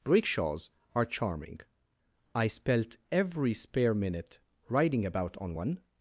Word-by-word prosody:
"Rickshaws" 80 +2 +3 0.2
are 120 0 +4
charming; 90 -11 -4 0.7
I 115 -1 +3
spelt 115 +1 +1
every 170 - +2
spare 120 +2 +2
minute 95 -5 -3 0.3
riding 130 -3 +3
about 90 -1 -3
on 90 -4 -6
one. 165 - -3
115 Hz, 120 wpm, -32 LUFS, 90-130 Hz, 0.7 s, are